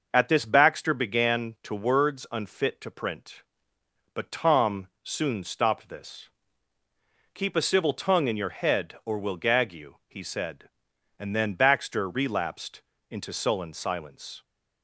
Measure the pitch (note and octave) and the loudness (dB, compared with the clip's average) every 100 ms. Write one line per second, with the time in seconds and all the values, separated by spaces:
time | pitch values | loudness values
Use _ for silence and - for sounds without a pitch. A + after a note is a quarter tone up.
0 | _ B2 A#2+ D#3 A#2 C#3 D3+ - E3 C3+ | _ 2 4 2 4 6 6 4 -4 -2
1 | A2+ A#2 A#2 A#2 A#2 A2 - G#2 A2+ C3+ | 0 2 2 2 -2 -10 -8 -4 2 2
2 | D3 C#3 - A2+ G#2 - C#3 - A#2 - | 2 -2 -8 -6 -6 -4 -4 -4 -14 -6
3 | G2+ D#2 - - _ _ _ _ _ _ | -6 -6 -14 -20 _ _ _ _ _ _
4 | _ - - - E3 C#3+ A2 G2 F2+ _ | _ -10 -8 0 4 6 4 -2 -10 _
5 | - - D3+ A2 F2 - A2+ G#2+ - D#2 | -12 -4 -2 -2 -6 0 0 0 -6 -16
6 | - - - _ _ _ _ _ _ _ | -14 -20 -20 _ _ _ _ _ _ _
7 | _ _ _ - G3 E3+ - F#3+ D#3 C3+ | _ _ _ -6 -2 0 2 2 2 0
8 | - F#3 C3+ G#2+ G2 - E3 A2+ E2+ - | 2 4 4 0 -4 -2 0 0 -2 -10
9 | - G#2+ G2+ F2+ A2+ A#2+ A#2 E2+ D2 - | -6 -2 -2 -2 2 2 2 -6 -18 -20
10 | _ F#2+ F2+ G#2+ E2+ D2 - _ _ _ | _ -12 -8 -6 -6 -8 -20 _ _ _
11 | _ _ G2+ G#2+ A2 F2 C3 C#3 - A2+ | _ _ -4 -2 -2 2 4 4 -2 -4
12 | F#2+ G#2 C#3 G2+ E2+ - - - _ _ | -4 -4 -2 -2 -4 -8 -16 -16 _ _
13 | _ A2 - - B2+ G2+ E2+ D#2 G2+ F2 | _ -10 -8 -4 -2 -2 -4 -6 -4 -4
14 | D2+ C#2 - - _ _ _ _ | -8 -18 -18 -18 _ _ _ _